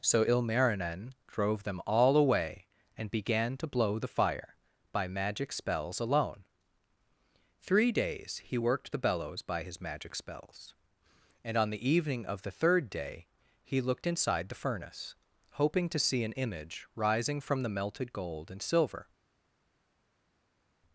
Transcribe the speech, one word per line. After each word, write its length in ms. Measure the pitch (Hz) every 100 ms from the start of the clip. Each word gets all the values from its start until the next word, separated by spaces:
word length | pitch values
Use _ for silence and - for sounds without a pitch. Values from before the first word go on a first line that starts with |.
So 240 | - 113
Ilmarinen 880 | 113 123 117 113 127 101 87 85 120 - _
drove 380 | - 104 107
them 160 | 101 92 -
all 300 | 110 127 147
away 480 | 143 101 80 90 - _ _ -
and 140 | 107
began 460 | 110 101 110 117 131
to 80 | 151
blow 320 | 123 110 107
the 100 | 123
fire 480 | - 98 71 - _ _ _ _
by 140 | 104 92
magic 460 | 95 98 104 139
spells 480 | - - 82 78 -
alone. 440 | 117 143 101 - - _ _ _ _ _ _ _ _ _ _ _
Three 300 | - 196 240
days 480 | 196 92 - - -
he 160 | - 123
worked 360 | 117 135 -
the 80 | 139
bellows 420 | 117 87 76 85
by 220 | - 85
his 180 | 85 90
magic 340 | 87 76 85
spells, 600 | - - 85 - - - _ _ _ _ _ _ _
and 140 | 117 113
on 140 | 107
the 180 | 107 127
evening 380 | 170 151 127 110
of 160 | 98
the 80 | 101
third 400 | - 165 180 120
day 340 | 85 71 - - _ _ _
he 180 | - 135
looked 240 | 123 123
inside 440 | 175 170 - 85 95
the 60 |
furnace, 600 | - 139 104 - - - - _ _ _
hoping 360 | - 147 185 175
to 100 | 151
see 240 | - 127
an 100 | 113
image 540 | 131 127 85 80 - -
rising 460 | - 107 110 120 147
from 220 | - 135
the 60 | 120
melted 440 | 98 101 - 123
gold 380 | - 87 78 82
and 100 | 95
silver. 460 | - 165 139 - - _ _ _ _ _ _ _ _ _ _ _ _ _ _ _ _ _ _